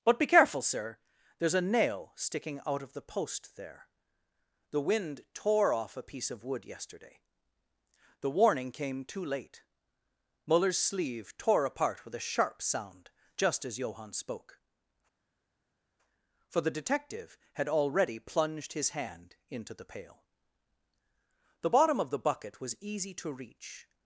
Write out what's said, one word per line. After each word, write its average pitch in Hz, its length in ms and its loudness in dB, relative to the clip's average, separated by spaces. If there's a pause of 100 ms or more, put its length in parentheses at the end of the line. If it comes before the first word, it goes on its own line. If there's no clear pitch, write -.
But 233 160 6
be 302 60 4
careful, 311 380 6
sir; 113 340 -4 (400)
there's 165 160 2
a 185 80 4
nail 170 540 2
sticking 147 500 -6
out 143 160 -2
of 135 120 -14
the 110 100 -10
post - 520 -6
there. 82 320 -14 (840)
The 147 100 0
wind 165 440 -2 (100)
tore 208 380 4
off 113 220 -4
a 127 80 -10
piece - 280 -8
of 110 120 -10
wood 123 220 -4
yesterday." - 560 -16 (1000)
The 139 100 0
warning 147 400 4
came 135 340 -6
too 196 180 -8
late. 139 400 -6 (840)
Muller's 170 320 4
sleeve 127 580 -2
tore 180 280 4
apart 131 380 -2
with 120 120 -10
a - 140 -8
sharp - 340 0
sound - 480 -6 (260)
just 180 260 0
as 113 160 -6
Johann 110 340 -6
spoke, - 460 -10 (1900)
for 175 100 2
the 151 100 2
detective 143 680 -6 (160)
had 139 140 -2
already 143 520 2
plunged 156 540 -2
his 147 160 -2
hand 90 460 -10 (120)
into 113 260 -10
the - 100 -14
pail. - 400 -16 (1400)
The 170 80 0
bottom 285 300 6
of 143 100 -2
the 135 80 -2
bucket - 420 -2
was 127 220 -6
easy 202 320 -8
to - 180 -8
reach - 560 -14 (180)